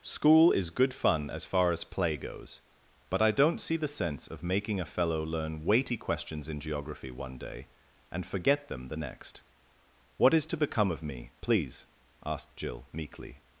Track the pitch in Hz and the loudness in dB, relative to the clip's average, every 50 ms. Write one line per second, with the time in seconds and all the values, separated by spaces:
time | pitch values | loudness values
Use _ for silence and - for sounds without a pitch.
0 | - - - - - 151 160 160 160 170 - 101 90 85 - - 131 135 - - | -6 -6 -6 2 6 8 8 8 8 6 6 4 0 -2 2 2 2 2 2 2
1 | - 107 85 76 73 71 - 80 - - - 92 90 87 85 80 - - - - | 2 2 2 2 0 -4 -4 -6 -6 0 2 2 4 4 2 0 -4 -6 -2 0
2 | 90 82 78 73 - 64 52 53 57 58 - - _ _ _ _ _ _ _ _ | 0 0 0 -2 -4 -8 -8 -10 -12 -12 -16 -16 _ _ _ _ _ _ _ _
3 | _ _ - 95 110 110 104 131 139 165 165 110 - - 160 160 156 143 - - | _ _ 0 2 2 2 4 4 4 4 4 2 2 2 2 0 -2 -2 -2 0
4 | 98 82 73 69 - - 82 80 85 87 92 104 - - 107 95 87 - - - | 0 0 0 -4 -6 -8 -6 -4 -2 0 0 0 0 0 -2 -2 -2 -4 -2 0
5 | 87 85 80 78 78 80 82 80 78 80 80 78 78 87 107 127 127 - 123 - | 0 2 2 0 0 -2 -2 -2 -2 -2 -4 -2 2 2 2 2 2 0 -6 -4
6 | - - 85 80 - - 80 76 69 78 76 73 73 78 76 73 71 73 76 - | -2 -2 -2 -2 -2 -8 -8 -8 -6 -6 -6 -4 -4 -2 -4 -4 -4 -6 -8 -8
7 | - 65 64 64 67 65 65 64 65 55 55 62 67 - _ _ _ _ _ _ | -10 -10 -8 -8 -8 -8 -8 -8 -10 -8 -8 -10 -12 -14 _ _ _ _ _ _
8 | _ _ - 90 87 - - 95 87 135 143 147 - - 69 64 64 64 73 80 | _ _ -6 -6 -4 -2 -4 0 2 2 2 2 -2 -8 -8 -8 -6 -6 -6 -4
9 | 73 64 50 - - - - - _ _ _ _ _ _ _ _ _ _ _ _ | -4 -6 -8 -10 -14 -14 -14 -14 _ _ _ _ _ _ _ _ _ _ _ _
10 | _ _ _ - 117 131 160 160 151 - - 151 151 147 - 120 104 95 82 73 | _ _ _ 4 4 4 6 4 2 0 0 -2 -2 0 2 2 2 2 2 -2
11 | 80 73 67 62 57 57 _ _ - 120 117 95 76 64 - - - _ _ _ | -4 -6 -6 -6 -10 -12 _ _ 0 2 2 2 2 -2 -6 -12 -12 _ _ _
12 | _ _ _ _ - 76 78 76 - - _ - 78 71 62 58 64 - - 82 | _ _ _ _ -6 -6 -4 -4 -6 -12 _ -8 -6 -6 -6 -6 -10 -8 -6 -6
13 | 78 69 - - 58 55 - - _ _ _ _ | -6 -6 -8 -12 -12 -12 -12 -16 _ _ _ _